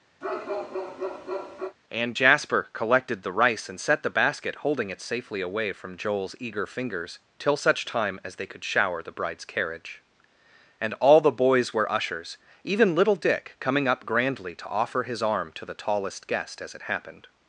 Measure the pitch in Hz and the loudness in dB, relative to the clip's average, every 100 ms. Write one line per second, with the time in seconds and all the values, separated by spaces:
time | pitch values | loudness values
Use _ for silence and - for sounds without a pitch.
0 | _ _ 381 - 190 202 - 185 185 - | _ _ -6 -6 -4 -6 -4 -6 -8 -6
1 | 190 185 185 190 - - 381 - _ 113 | -8 -8 -8 -8 -8 -10 -10 -10 _ -4
2 | 120 113 131 147 - 107 - - 113 127 | -4 4 6 6 4 0 0 -4 2 2
3 | 127 107 95 92 123 110 - 92 - 151 | 2 -6 -2 2 2 2 -8 -8 0 0
4 | 110 110 127 139 98 - 143 139 101 90 | 2 2 0 0 -8 -4 -2 -2 -4 -6
5 | - 120 - 101 90 104 107 90 95 90 | -6 -6 -4 -4 -2 -2 -4 -6 -12 -6
6 | 107 101 95 - 120 104 92 - 127 92 | -2 -2 -2 -8 -8 -4 -4 -4 -4 -4
7 | 85 - _ _ 143 143 165 151 - 120 | -8 -12 _ _ 0 2 2 0 -2 -2
8 | 104 95 98 - 98 92 - 120 98 87 | -2 -4 -12 -10 -12 -10 -2 2 2 0
9 | 82 90 87 85 - - 87 82 - - | -8 -6 -6 -6 -6 -4 -4 -6 -12 -18
10 | _ _ _ _ _ - _ _ 110 - | _ _ _ _ _ -20 _ _ -6 4
11 | 131 156 151 127 131 127 117 113 107 107 | 8 10 8 4 6 6 4 0 0 0
12 | - 85 82 - _ - - 202 214 160 | -2 -6 -10 -18 _ -14 -6 2 4 6
13 | 202 190 180 110 - - 131 139 135 127 | 4 4 2 0 -4 -6 0 2 2 0
14 | 107 113 127 120 90 85 - 101 120 131 | 0 0 0 -2 -8 -10 -4 -2 0 -2
15 | 120 113 110 104 82 - 90 85 - 104 | -4 -2 0 0 -2 -10 -12 -8 -2 -2
16 | 98 - - 110 - - 92 - - 95 | -2 -8 -4 -4 -4 -12 -14 -12 -6 -6
17 | - 82 - _ | -6 -18 -20 _